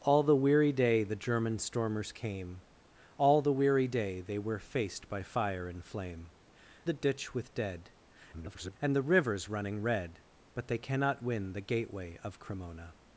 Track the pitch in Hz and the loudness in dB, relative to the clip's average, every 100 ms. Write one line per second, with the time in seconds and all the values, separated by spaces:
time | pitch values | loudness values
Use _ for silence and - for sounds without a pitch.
0 | - 147 147 143 139 147 147 131 123 113 | 6 4 6 6 6 6 4 4 4 4
1 | 101 104 - 117 113 110 - 120 113 107 | 2 -4 0 0 0 -2 -4 -2 -2 -2
2 | 101 - 113 98 90 90 - - _ - | -6 -8 -8 -6 -10 -12 -18 -20 _ -20
3 | - - 143 147 143 135 139 135 131 123 | -20 2 6 6 4 4 4 4 2 0
4 | 101 92 90 104 104 107 - 131 101 - | -2 -4 -4 -4 -2 -6 -4 -4 -2 -6
5 | - 101 98 120 104 92 90 87 - 110 | -8 -8 -4 -2 -2 -2 -6 -10 -10 -8
6 | 92 82 85 - - - - - - 147 | -8 -10 -14 -20 -20 -20 -20 -8 -6 0
7 | 139 131 - 127 - - 104 87 85 - | 0 -2 -6 -6 -6 -4 -4 -6 -14 -20
8 | - - - 82 80 - 90 - 143 139 | -20 -20 -16 -14 -12 -10 -12 -4 0 0
9 | 135 185 127 101 98 104 101 104 110 110 | 4 4 4 -2 -4 -4 -4 -2 0 -2
10 | 85 82 - - - - - 117 - 135 | -4 -12 -20 -20 -12 -10 -4 -6 -2 0
11 | 139 135 120 113 95 95 101 117 113 98 | 0 0 -2 -2 -4 -8 -2 -2 -2 -8
12 | 87 85 104 - - 95 87 85 82 - | -10 -10 -12 -12 -10 -8 -8 -12 -16 -18
13 | - | -20